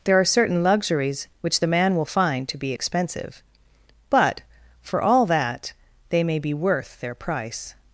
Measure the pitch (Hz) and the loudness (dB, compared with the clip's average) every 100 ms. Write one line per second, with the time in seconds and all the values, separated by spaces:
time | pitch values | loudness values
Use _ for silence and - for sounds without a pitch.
0 | - 190 180 240 233 175 180 208 - 156 | 4 4 4 2 2 2 2 2 0 -2
1 | 135 139 - _ 170 - 165 170 190 180 | -2 -4 -10 _ -4 0 0 2 2 0
2 | 151 196 175 131 131 139 135 123 - 175 | 0 0 0 -2 -6 -8 -8 -6 -4 -2
3 | 180 - - - _ _ _ _ _ _ | -2 -6 -10 -14 _ _ _ _ _ _
4 | _ 262 147 - - - - _ - - | _ 4 4 0 -16 -20 -20 _ -6 -2
5 | 196 254 208 160 123 127 - - _ _ | 2 4 4 2 0 -6 -12 -16 _ _
6 | _ 170 170 156 147 147 185 147 120 - | _ 0 0 -2 -2 -2 0 0 -4 -10
7 | 123 120 - 147 113 - - - _ | -10 -8 -6 -6 -6 -10 -14 -18 _